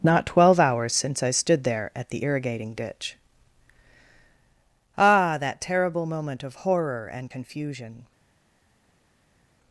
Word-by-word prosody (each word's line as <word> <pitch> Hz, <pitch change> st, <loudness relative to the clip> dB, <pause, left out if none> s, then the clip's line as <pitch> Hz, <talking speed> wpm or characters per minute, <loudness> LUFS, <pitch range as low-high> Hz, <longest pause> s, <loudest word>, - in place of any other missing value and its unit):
Not 165 Hz, +1 st, +4 dB
twelve 180 Hz, +1 st, +6 dB
hours 120 Hz, -7 st, +3 dB
since 130 Hz, +2 st, 0 dB
I 125 Hz, -, 0 dB
stood 140 Hz, +3 st, +2 dB
there 110 Hz, -5 st, -3 dB
at 125 Hz, 0 st, -10 dB
the -, -, -6 dB
irrigating 125 Hz, -6 st, -4 dB
ditch. -, -, -9 dB, 1.8 s
Ah, 195 Hz, -6 st, +5 dB
that 135 Hz, -2 st, -5 dB
terrible 180 Hz, -2 st, -1 dB
moment 150 Hz, -5 st, -7 dB
of 135 Hz, -1 st, -12 dB
horror 155 Hz, -, -2 dB
and 125 Hz, +3 st, -12 dB
confusion! 125 Hz, -2 st, -12 dB
140 Hz, 120 wpm, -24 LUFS, 125-170 Hz, 1.8 s, twelve